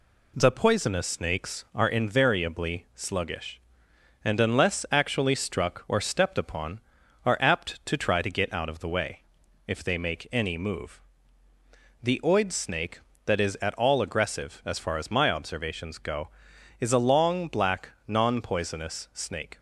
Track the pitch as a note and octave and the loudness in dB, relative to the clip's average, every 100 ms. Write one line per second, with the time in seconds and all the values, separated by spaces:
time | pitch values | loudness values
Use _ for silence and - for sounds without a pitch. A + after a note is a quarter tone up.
0 | _ _ _ C#3 C3 - A3 A3+ - F#2 | _ _ _ 4 4 6 4 4 2 -2
1 | - - E2+ F2+ - - - - A2 A2+ | -2 -4 -2 -2 -4 -12 -10 0 2 2
2 | A2 A#2+ C3 G2 E2 E2 E2+ E2+ _ - | 2 4 4 4 0 -2 -4 -4 _ -12
3 | - F#2+ D#2+ - - - _ _ _ _ | -4 -4 -4 -8 -10 -16 _ _ _ _
4 | _ _ G#2+ G#2+ A2+ B2 F#3 - - C#3+ | _ _ -2 2 4 6 4 2 0 0
5 | C#3+ - C3+ C3+ - - F2+ - - G#2 | 2 0 0 0 -2 -2 -2 -4 -2 -2
6 | - - F#3 - F2 D#2+ D#2 G#2 _ _ | 0 0 0 0 -4 -6 -8 -10 _ _
7 | _ _ B2 A#2+ C3+ F3 - - - D3 | _ _ 0 4 4 2 -2 -14 -6 -2
8 | - F2 F2+ F2+ F#2+ F#2 D#2+ D#2 E2+ F2+ | 0 0 0 -2 -2 -2 -6 -6 -4 -2
9 | E2+ - _ _ _ _ - G2 - F2 | -4 -10 _ _ _ _ -8 -6 -2 -2
10 | F2 E2 - B2 G2+ E2 G2+ E2 - - | -2 -6 -4 -2 -2 -2 -4 -6 -10 -18
11 | _ _ _ _ _ _ _ _ _ _ | _ _ _ _ _ _ _ _ _ _
12 | A#2+ B2+ D#3 G3 G3+ - - E2 E2 - | -2 0 4 2 2 -4 -4 -4 -4 -8
13 | _ _ - G#2 G2+ - G2+ G#2 B2 C#3 | _ _ 0 2 2 0 -4 0 2 2
14 | G2+ A2 G#2 - C#2+ - - E2+ - D#2+ | 2 0 0 -2 -10 -10 -8 -6 -4 -4
15 | D2+ A#2 C#3+ D#2+ D2 D#2+ D#2+ - E2 - | -2 0 0 -2 -6 -6 -6 -8 -12 -10
16 | - D2+ D2+ - - - - _ A#2+ B2 | -8 -6 -8 -14 -20 -20 -20 _ 2 2
17 | A#2+ C#3+ E3 F3+ E3+ G#2+ F#2+ F#2 - _ | 6 4 4 0 -4 0 2 0 -6 _
18 | - G#2+ A#2 A#2+ - F2+ E2+ D#2+ D#2+ - | -2 2 2 0 -2 -4 -2 -6 -8 -10
19 | - - - E2+ D2+ - | -12 -12 -8 -8 -10 -14